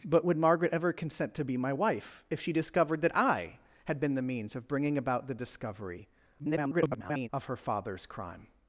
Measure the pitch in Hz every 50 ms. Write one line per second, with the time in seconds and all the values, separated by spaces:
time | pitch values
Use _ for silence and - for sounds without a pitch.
0 | - 156 151 165 160 175 170 156 160 160 170 160 175 165 170 165 165 175 165 -
1 | 170 147 - - 160 - - 160 143 123 127 123 127 135 139 135 202 220 151 101
2 | - - - - - _ 165 - - 175 160 160 156 - - 180 160 147 160 156
3 | 156 165 - 180 240 277 160 101 87 80 - - _ _ _ _ _ - 156 139
4 | 151 143 135 131 127 127 127 120 107 107 - 131 113 - 143 135 143 147 147 143
5 | 120 131 127 120 - 135 127 110 123 - - - - 110 98 107 104 92 87 87
6 | 104 _ _ _ _ _ _ _ 143 147 156 151 147 139 147 175 160 143 139 113
7 | 101 - 147 139 127 113 - 139 - - 127 - - - 110 104 92 113 95 90
8 | - - - - 98 87 90 90 101 - _ _ _